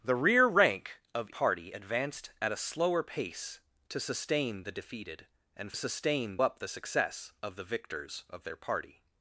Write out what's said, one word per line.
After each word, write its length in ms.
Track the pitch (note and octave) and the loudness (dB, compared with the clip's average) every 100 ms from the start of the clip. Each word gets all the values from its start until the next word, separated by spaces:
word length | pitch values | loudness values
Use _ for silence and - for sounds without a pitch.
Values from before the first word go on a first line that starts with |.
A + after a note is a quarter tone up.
The 120 | - | 2
rear 320 | B2 D#3+ B3 B3+ | 4 6 8 8
rank 520 | F#3 E3+ F#2+ - - _ | 8 6 4 -8 -16 _
of 160 | A#2+ A2 | -4 -4
party 420 | - B2+ F2+ E2+ | 2 4 4 -4
advanced 640 | G#2 G2 A#2 C#3 - - _ | -10 -2 -2 -2 -6 -14 _
at 140 | A2 | -2
a 20 | G#2+ | -2
slower 480 | - D3+ F3 F3 | -4 0 2 2
pace 560 | - - G2+ - - - _ _ _ | 0 -4 -4 -6 -12 -14 _ _ _
to 100 | C#3 | -6
sustain 640 | - B2 - D3+ C3 G2+ | -4 -4 0 0 0 -4
the 80 | F#2 | -8
defeated, 540 | F#2+ - A#2 F#2+ D#2+ - _ _ - | -10 -10 -10 -10 -12 -16 _ _ -12
and 140 | G2+ | -10
sustain 640 | - C3 - D#3 D3 A2+ F#2+ | -4 -4 -2 0 0 -2 0
up 180 | B2+ - | 0 0
the 80 | G2 | -10
success 680 | - - D3 F2+ - - _ | -8 -2 -2 -2 -6 -14 _
of 140 | G#2 | -10
the 80 | F#2 | -8
victors 600 | F#2 A2+ - D#2 C#2+ - - | -6 -6 -4 -8 -8 -12 -12
of 140 | F2 | -12
their 120 | E2 | -10
party. 460 | D#2+ - G2 - - _ _ | -10 -4 -4 -4 -20 _ _